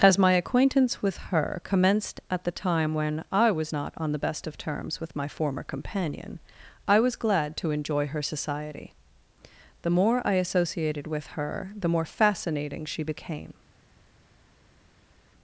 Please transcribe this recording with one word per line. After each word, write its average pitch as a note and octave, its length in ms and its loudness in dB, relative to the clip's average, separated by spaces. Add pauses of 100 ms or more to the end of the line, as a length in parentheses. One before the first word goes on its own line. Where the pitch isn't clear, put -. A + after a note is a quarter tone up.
As F#3 140 8
my F#3+ 140 6
acquaintance B3 720 4
with G3 140 0 (120)
her - 340 0
commenced G3 580 2 (100)
at F3+ 120 -2
the F3 80 0
time D#3+ 440 0
when D3+ 360 -2
I G#3+ 200 4
was D#3 240 -2
not D3 240 -4
on D3+ 160 -2
the D3+ 60 -2
best D#3 280 -4
of D3+ 100 -8
terms - 440 -6
with D#3+ 160 -8
my C#3+ 100 -4
former D3+ 380 -4
companion, - 760 -6 (480)
I G#3 140 6
was B3 160 0
glad D#3+ 400 0
to D#3+ 160 -2
enjoy D3 340 0
her D3 160 -4
society. D3+ 720 -6 (880)
The E3+ 80 2
more G#3 340 4
I G3+ 100 2
associated E3 760 0
with D3+ 200 -4
her D3+ 480 -6
the F3 120 0
more E3 160 2
fascinating D#3 800 0
she - 180 -6
became. D#3 520 -6 (1900)